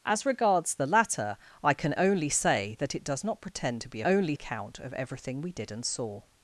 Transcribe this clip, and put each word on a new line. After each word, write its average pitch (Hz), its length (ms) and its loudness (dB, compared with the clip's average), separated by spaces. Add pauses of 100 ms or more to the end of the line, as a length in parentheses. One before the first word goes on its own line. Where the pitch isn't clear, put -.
As 214 200 0
regards 208 480 4
the 135 140 0
latter, 139 500 2 (260)
I 147 100 6
can 147 240 0
only 185 320 4
say 113 500 2
that - 160 -2
it 135 80 -6
does 139 200 -4
not 208 180 -4
pretend 120 400 -4
to - 80 -14
be 110 120 -8
a 113 60 0
only 180 320 4
account 113 480 -8
of 127 140 -10
everything 131 480 -6
we 180 100 -6
did 110 180 -8
and 110 140 -8
saw. 107 380 -6 (220)